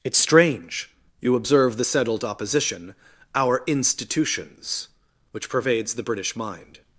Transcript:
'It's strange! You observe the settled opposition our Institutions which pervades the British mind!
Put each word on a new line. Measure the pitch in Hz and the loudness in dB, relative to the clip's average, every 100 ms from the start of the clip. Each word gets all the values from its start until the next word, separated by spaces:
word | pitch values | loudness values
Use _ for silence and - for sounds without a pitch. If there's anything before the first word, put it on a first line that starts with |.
'It's | 127 | 0
strange! | - - 160 170 120 - - - _ _ _ | 0 6 8 6 0 -8 -12 -12 _ _ _
You | 127 | 0
observe | 123 113 143 127 110 | 0 4 4 4 0
the | |
settled | 123 147 117 110 | -2 0 0 -2
opposition | 113 104 107 147 - 92 87 - _ _ _ | -4 -6 -2 -2 -2 -6 -14 -20 _ _ _
our | 135 127 127 - | 0 2 2 0
Institutions | 143 123 - 117 156 147 - 76 - - - - _ _ _ _ | 0 0 -2 -4 -2 -2 -4 -8 -16 -10 -10 -10 _ _ _ _
which | 110 - | -12 -4
pervades | 131 127 117 110 | -2 0 -2 -2
the | 120 | -6
British | 110 104 92 | -6 -4 -6
mind! | 117 110 87 - - _ | -6 -8 -10 -18 -20 _